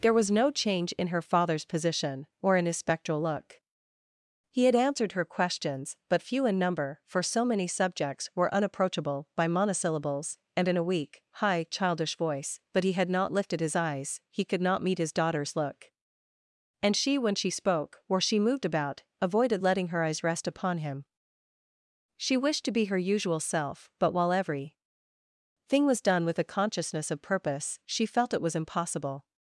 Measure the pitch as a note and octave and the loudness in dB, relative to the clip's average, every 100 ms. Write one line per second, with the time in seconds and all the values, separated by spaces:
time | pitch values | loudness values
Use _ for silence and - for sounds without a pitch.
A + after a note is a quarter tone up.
0 | A3+ A3+ G3+ G#3 C#4 C#4+ G#3+ F#3 F3 - | 6 4 4 4 4 2 0 0 -2 -2
1 | F3+ E3+ - F3 F3 D#3 - E3 E3 D#3+ | -2 -2 2 2 4 0 -2 -2 0 -2
2 | D3 C3+ D3+ _ F#3+ F#3 E3+ E3+ - E3 | -4 -6 -12 _ 2 4 2 -2 -2 -2
3 | - D#3 D#3+ D3 _ - _ _ _ _ | 0 -2 0 -4 _ -20 _ _ _ _
4 | _ _ _ _ _ - B3 A#3+ C4+ C#4+ | _ _ _ _ _ 2 4 6 2 0
5 | G#3 F#3+ E3 - F3+ - D#3+ C3+ C#3 - | -2 -2 -4 0 -2 0 -4 -4 -8 -14
6 | _ F3 - B3+ B3+ F#3+ F3+ E3 C#3 C#3 | _ 0 0 0 2 2 2 0 -4 -6
7 | _ F#3 F3 A#3 A#3+ G#3+ F3+ - F#3 - | _ -2 0 0 2 0 -2 0 -2 0
8 | C#3+ C#3 - - F3 G3+ G3+ - F#3 - | -4 -4 -8 0 0 2 -2 0 -2 0
9 | D3+ C#3 D3 - E3 F3 G#3 F3+ F3 D#3 | -4 -6 -6 -2 0 2 0 0 -2 -2
10 | D3 C#3+ D#3+ - _ - F3+ F3+ E3+ F#3 | -2 -4 -6 -12 _ -2 0 0 0 -2
11 | C#3 - _ - G#3+ F3 E3 - F#3 D#3+ | -4 -12 _ -4 0 0 -4 -2 -2 0
12 | D#3 - E3 C#3+ - - _ F#3+ F#3+ F#3 | -4 -2 -4 -2 -6 -12 _ 0 0 0
13 | F3+ F#3 F#3+ F#3+ G3 E3 D#3+ F3 E3 C#3 | 0 0 0 -2 -2 -2 0 0 -2 -4
14 | D3 - _ - F#3+ F#3 F3+ F#3+ F#3 F3+ | -8 -12 _ -6 -2 0 2 2 0 0
15 | D#3+ - E3 D#3+ C#3+ E3 C#3+ - - _ | -2 0 0 0 -2 -2 -4 -6 -20 _
16 | _ _ _ _ _ _ _ _ G3+ G#3 | _ _ _ _ _ _ _ _ 0 2
17 | C#4 C#4 A3+ G3+ F#3+ - G3+ E3 C#3+ - | 0 2 0 0 -2 0 0 0 -2 -12
18 | _ F#3+ - G#3+ G#3 C4+ F3+ D#3 C#3+ - | _ 0 2 2 2 0 0 -2 -2 -6
19 | _ _ F#3 G#3 B3 G3+ F#3 F#3+ F3+ E3+ | _ _ 0 2 2 2 2 2 0 0
20 | D#3+ D#3 E3 E3+ - - F#3+ F3 D3+ C#3 | 0 0 -2 -2 -4 -4 -4 -2 -4 -8
21 | C#3+ _ _ _ _ _ _ _ _ _ | -12 _ _ _ _ _ _ _ _ _
22 | _ _ - C4 C#4 D#4 - A3 G3+ F#3+ | _ _ 0 2 2 0 -2 0 0 0
23 | F3+ G#3 F#3+ D#3+ - E3+ C#3+ C#3+ - _ | 0 0 0 -2 -2 -2 -2 -8 -16 _
24 | F3 F3+ F3 F#3 F#3+ C#3+ C#3+ _ _ _ | 0 2 2 0 0 -6 -6 _ _ _
25 | _ _ _ _ _ _ _ C#4 C#4+ A#3+ | _ _ _ _ _ _ _ 2 4 2
26 | - F3+ E3+ E3 D#3+ - G#3 - D#3+ D#3 | 2 2 2 0 -2 -2 -2 -2 -4 -6
27 | D3+ D3 - F#3+ D3+ C#3 - - - - | -4 -6 -2 -2 -2 -4 -6 -10 -8 -2
28 | A3 A#3+ A#3+ - E3 D#3+ D#3+ F3+ E3+ E3 | 0 0 0 -2 -2 -2 -2 -4 -4 -4
29 | C#3+ C3+ _ _ | -6 -8 _ _